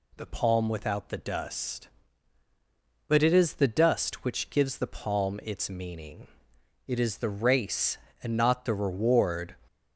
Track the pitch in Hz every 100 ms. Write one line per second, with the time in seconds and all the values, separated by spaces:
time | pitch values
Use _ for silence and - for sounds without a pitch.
0 | _ - 110 - 117 113 110 110 110 104
1 | - 98 - 87 76 - - - - _
2 | _ _ _ _ _ _ _ _ _ _
3 | _ 147 156 180 170 - 135 131 160 -
4 | - - 127 - - - 135 - 120 -
5 | 104 104 98 101 110 101 - 92 92 82
6 | 76 76 - - _ _ _ _ - 120
7 | 120 - 113 101 120 131 101 - - -
8 | - _ 117 113 120 127 - 101 101 92
9 | 113 123 95 85 85 - _ _ _